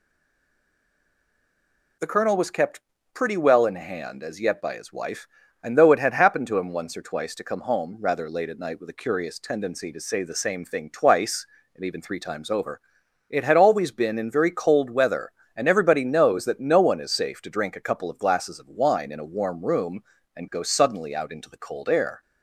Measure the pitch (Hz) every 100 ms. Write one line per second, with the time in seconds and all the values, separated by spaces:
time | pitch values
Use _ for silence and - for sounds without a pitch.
0 | _ _ _ _ _ _ _ _ _ _
1 | _ _ _ _ _ _ _ _ _ _
2 | 160 208 220 196 170 - 147 - _ _
3 | _ - 247 196 143 123 117 90 85 87
4 | 69 67 78 85 110 98 80 60 - 62
5 | 69 - - _ _ _ 120 127 160 135
6 | 131 113 185 156 113 101 90 85 82 -
7 | - 85 80 - - 98 123 113 82 110
8 | 101 85 78 85 82 78 85 80 85 -
9 | 131 95 85 - - 110 98 87 85 78
10 | - 104 85 78 110 92 87 95 78 -
11 | 143 90 107 - - _ _ _ 92 82
12 | - 95 92 78 80 107 82 71 _ _
13 | _ _ _ 143 127 160 202 208 160 -
14 | 113 110 113 139 165 175 - 147 127 120
15 | 131 80 - _ _ - 135 190 170 147
16 | 127 156 135 92 123 113 135 170 165 85
17 | 71 - 73 - 92 104 98 - - 113
18 | 87 - 98 90 - 80 69 82 143 98
19 | 71 76 78 92 95 85 101 160 87 98
20 | _ _ _ 85 85 87 87 - 139 101
21 | 78 73 78 78 - - - 71 - 156
22 | 95 - _ _